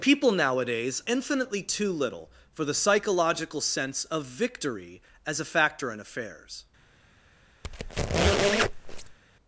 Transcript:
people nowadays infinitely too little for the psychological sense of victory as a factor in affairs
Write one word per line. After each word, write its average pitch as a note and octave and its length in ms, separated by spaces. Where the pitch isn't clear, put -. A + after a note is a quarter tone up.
people C#4 300
nowadays B2+ 760
infinitely B3+ 520
too G3+ 300
little A2 400
for D#3 120
the C#3+ 80
psychological E3+ 880
sense C#3 440
of D#3+ 200
victory B2 800
as D3+ 140
a D3+ 40
factor D3+ 460
in G#2+ 80
affairs - 680